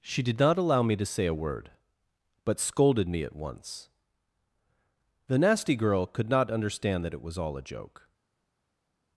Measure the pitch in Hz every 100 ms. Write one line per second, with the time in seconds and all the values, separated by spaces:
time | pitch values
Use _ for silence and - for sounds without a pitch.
0 | - - 123 113 143 170 175 131 117 104
1 | 101 - 90 80 78 60 - _ _ _
2 | _ _ _ _ - 104 - - 139 117
3 | 87 85 69 76 76 58 - - - _
4 | _ _ _ _ _ _ _ _ _ _
5 | _ _ - 131 185 220 - 123 110 98
6 | 90 - 110 131 127 113 104 - 104 92
7 | 85 73 78 85 80 69 67 58 50 -
8 | _ _ _ _ _ _ _ _ _ _
9 | _